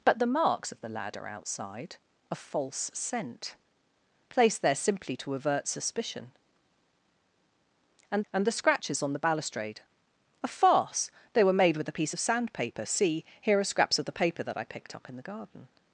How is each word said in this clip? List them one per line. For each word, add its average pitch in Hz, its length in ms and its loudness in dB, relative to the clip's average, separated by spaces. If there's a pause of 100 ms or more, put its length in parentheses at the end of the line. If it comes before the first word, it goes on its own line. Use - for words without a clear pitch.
"But 220 160 4
the 240 60 2
marks 247 460 0
of - 100 -16
the 113 80 -10
ladder 104 380 -8
outside?" 104 680 -10 (340)
"A - 40 -4
false - 560 -4
scent. - 600 -8 (760)
Placed - 340 4
there 143 120 6
simply 185 420 -2
to 135 180 -6
avert 143 320 0
suspicion." 143 640 -6 (1800)
"And 208 220 0
and 196 180 2
the 226 60 2
scratches - 500 0
on 139 100 -2
the 131 60 -4
balustrade?" 147 600 -2 (600)
"A - 60 -6
farce! - 640 4 (220)
They - 100 6
were 190 100 6
made 185 220 6
with 151 140 -4
a - 100 -8
piece 160 160 -2
of 170 80 -8
sandpaper. 220 640 -2
See, 160 400 0 (160)
here 208 180 4
are 202 60 2
scraps - 340 2
of 147 60 -4
the - 80 -8
paper 170 300 0
that 113 160 -6
I 113 60 -6
picked - 300 -14
up - 140 -16
in 127 80 -12
the 131 140 -12
garden." 202 380 -14 (260)